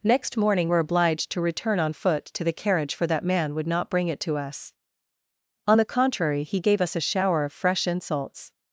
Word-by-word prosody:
Next 240 +5 +2
morning 205 -6 +2
were 170 0 +3
obliged 165 0 +1
to 175 - -3
return 170 +5 -1
on 155 -2 +1
foot 155 -1 -1
to - - -6
the 165 0 +1
carriage 165 -5 -1
for 170 - 0
that 160 -1 -1
man 175 -5 0
would 155 +1 -3
not 170 +1 -1
bring 180 -1 0
it 160 - -3
to 155 -2 -1
us. 145 0 -5 1.0
On 215 +1 +7
the 225 - +6
contrary, 180 - 0
he 185 +4 -3
gave 205 +1 +3
us 180 -1 0
a 170 - -1
shower 180 -1 +1
of 145 - -4
fresh 180 +3 0
insults. 170 -5 -4
175 Hz, 215 wpm, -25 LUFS, 155-190 Hz, 1.0 s, On